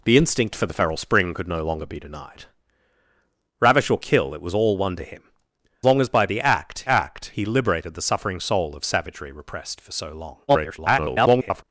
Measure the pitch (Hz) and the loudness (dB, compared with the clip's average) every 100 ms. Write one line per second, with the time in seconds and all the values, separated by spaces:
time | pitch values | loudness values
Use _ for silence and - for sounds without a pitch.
0 | - 123 160 - 110 - 104 - 85 80 | 6 6 6 0 -2 -2 -4 0 -2 -2
1 | - 107 90 82 87 82 80 78 82 - | 2 2 2 -4 -6 -4 -4 -6 -8 -12
2 | 71 73 69 - - _ _ _ _ _ | -12 -14 -14 -18 -20 _ _ _ _ _
3 | _ _ _ _ _ _ 120 135 - 110 | _ _ _ _ _ _ 6 6 2 -2
4 | - 131 69 76 85 101 110 95 95 90 | 2 0 0 -6 -4 2 2 2 -2 -4
5 | - 87 _ _ _ _ _ _ 127 135 | -10 -16 _ _ _ _ _ _ 4 4
6 | 127 117 98 104 139 107 - - - 120 | 4 2 2 0 2 0 -2 -10 0 0
7 | 69 - - - 101 123 113 82 85 80 | 0 -12 -12 -6 0 0 2 -2 -4 -8
8 | - 104 104 90 - 101 80 71 - 92 | -4 -2 -2 -6 -2 0 -2 -6 -2 -2
9 | 82 - 71 69 - 82 - - - - | -4 -12 -14 -14 -12 -12 -12 -16 -12 -10
10 | 80 78 80 - - 143 76 - 82 131 | -10 -12 -14 -14 0 0 0 -4 0 0
11 | 76 64 117 123 - - _ | 0 2 4 4 2 -6 _